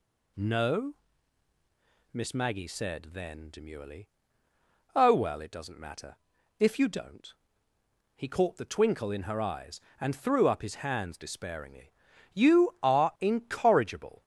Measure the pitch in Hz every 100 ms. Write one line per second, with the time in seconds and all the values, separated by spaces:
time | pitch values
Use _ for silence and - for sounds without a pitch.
0 | _ _ _ - 104 117 117 175 277 -
1 | _ _ _ _ _ _ _ _ _ _
2 | _ 120 113 127 123 98 85 - 98 78
3 | 80 90 85 76 78 76 78 76 71 76
4 | 104 _ _ _ _ _ _ _ _ 277
5 | 254 202 90 76 78 85 80 76 78 73
6 | 73 - _ _ _ _ 214 - 269 -
7 | - - - _ _ _ _ _ _ _
8 | _ _ 139 - 180 - - - 220 190
9 | 104 101 95 110 107 71 65 - _ _
10 | 135 139 240 277 160 110 107 - 139 123
11 | 90 80 73 - 92 80 71 67 65 _
12 | _ _ _ 185 269 339 349 _ 131 135
13 | 160 _ 190 233 - - 240 180 107 82
14 | 69 -